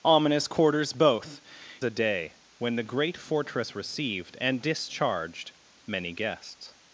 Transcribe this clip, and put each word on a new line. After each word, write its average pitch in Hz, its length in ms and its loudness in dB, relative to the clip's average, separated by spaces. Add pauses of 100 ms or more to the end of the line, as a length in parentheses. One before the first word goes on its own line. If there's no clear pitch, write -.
Ominous 151 440 6
quarters 151 460 2
both! 131 480 2 (420)
A 123 60 0
day 104 460 0 (240)
when 120 160 0
the 117 80 -2
great 143 340 -2
fortress 143 580 -2
received, 101 640 -6
and 127 220 0
discharged, 113 920 -2 (340)
many 90 260 -4
guests. - 640 -8 (180)